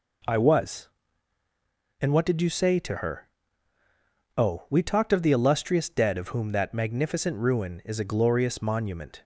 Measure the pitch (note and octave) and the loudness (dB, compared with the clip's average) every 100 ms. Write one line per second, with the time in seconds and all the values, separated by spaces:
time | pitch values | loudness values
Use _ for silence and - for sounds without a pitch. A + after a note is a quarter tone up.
0 | _ _ - A2+ B2 D3+ E2+ - - _ | _ _ -2 4 6 4 0 -12 -18 _
1 | _ _ _ _ _ _ _ _ _ _ | _ _ _ _ _ _ _ _ _ _
2 | C#3+ D3+ E3+ E3 E3+ - F#3 F3+ - F2+ | 2 2 2 0 0 2 2 2 -2 -6
3 | E2 C#2+ _ _ _ _ _ _ _ _ | -6 -6 _ _ _ _ _ _ _ _
4 | _ _ _ - A2 E2+ - D3+ - G#3 | _ _ _ 0 0 -2 0 0 2 -2
5 | A3 F#3+ E3 B2+ B2+ D3 - F3 - - | 2 2 4 4 2 0 0 -2 -2 0
6 | A2 F#2 F2+ A#2+ G#2+ G#2 F#2+ A2+ A2 A#2+ | 0 -2 -6 -6 -2 -2 -2 -4 -4 -2
7 | D3+ E3 F3+ G#2+ A#2+ B2 F#2 F2 - A2 | -2 -2 -4 -2 0 0 -2 -8 -8 -6
8 | G2+ G#2+ A#2 A#2+ B2 - A2 A2+ G#2+ E2+ | -2 2 2 2 0 -2 -4 -2 -4 -6
9 | D2 - | -10 -14